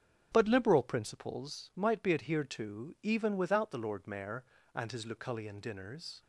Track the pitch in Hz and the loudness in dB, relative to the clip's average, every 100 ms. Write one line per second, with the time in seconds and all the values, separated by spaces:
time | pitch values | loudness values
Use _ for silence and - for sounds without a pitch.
0 | _ _ _ 226 214 254 240 156 - 131 | _ _ _ 4 8 6 8 6 6 -2
1 | 107 - 120 120 139 - - - 208 214 | -2 -8 -8 -8 -8 -12 -12 -2 0 2
2 | 196 156 117 160 139 - 107 104 139 - | 2 2 2 -2 -2 -6 -6 -8 -12 -6
3 | 208 220 214 196 175 208 220 127 110 101 | -2 0 0 0 2 2 0 -4 -4 -4
4 | - 101 98 120 - _ _ - 117 120 | -6 -6 -6 -8 -10 _ _ -6 -6 -8
5 | 110 107 - 117 107 101 113 98 95 147 | -8 -8 -6 -6 -8 -8 -8 -8 -12 -12
6 | - - | -12 -14